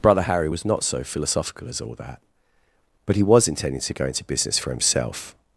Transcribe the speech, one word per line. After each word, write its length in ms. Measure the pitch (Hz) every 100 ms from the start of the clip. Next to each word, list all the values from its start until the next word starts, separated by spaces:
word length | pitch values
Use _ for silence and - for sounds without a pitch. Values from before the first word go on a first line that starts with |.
Brother 220 | 110 95
Harry 280 | 87 87 80
was 160 | 85
not 200 | 104 107
so 200 | - 64
philosophical 640 | 67 76 76 80 76 - 85
as 140 | -
all 140 | 55 58
that, 220 | 64 - _ _ _ _ _ _ _ _ -
but 100 | 101
he 80 |
was 240 | 101 117 98
intending 340 | 73 76 65
to 120 | -
go 120 | - 67
into 180 | 65
business 360 | - 65 - -
for 100 | -
himself. 680 | 60 - - 58 - - - _